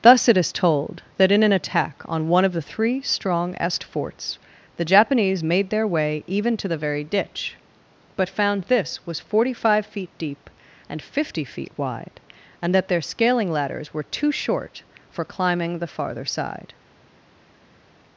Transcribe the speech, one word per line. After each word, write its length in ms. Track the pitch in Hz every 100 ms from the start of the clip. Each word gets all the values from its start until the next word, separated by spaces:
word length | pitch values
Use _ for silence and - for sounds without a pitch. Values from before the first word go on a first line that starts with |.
Thus 260 | 226 254 -
it 100 | 185
is 140 | 170
told 520 | - 175 147 - - - -
that 140 | 185
in 120 | 208
an 100 | 214
attack 500 | 190 - 180 143 - -
on 220 | 160 160
one 160 | 175
of 80 | 190
the 80 | 175
three 400 | - - 226 262
strong 540 | - - 196 170 175 -
est 260 | 165 -
forts, 520 | - 156 147 - - - - - - -
the 80 |
Japanese 580 | 165 190 226 254 196 190
made 280 | 160 180 190
their 140 | 214
way 380 | 220 165 151 151
even 300 | - 196 220 226
to 120 | 190
the 80 | 156
very 260 | 151 147
ditch, 540 | 151 202 - - - - _ _ _ _ _
but 140 | - 185
found 340 | - 202 202 -
this 340 | 247 151 -
was 140 | - 160
forty 320 | - 214 247
five 340 | 240 226 214
feet 260 | 208 208 185 _
deep 320 | 156 143 - _ - - -
and 140 | 156
fifty 420 | - - 302 -
feet 300 | 135 - - -
wide, 420 | 135 117 - - _ - - _
and 140 | 175
that 140 | 185 185
their 120 | 175
scaling 500 | - - 226 247 190
ladders 400 | 151 139 127 151
were 120 | 156
too 280 | - - 294
short 520 | - - 160 - - _ - _
for 160 | -
climbing 540 | 160 - 180 175 170 170
the 80 | 165
farther 380 | - 139 120
side. 480 | 139 - - - - - _ _ _ _ _ _ _ _ _ _ _ _ _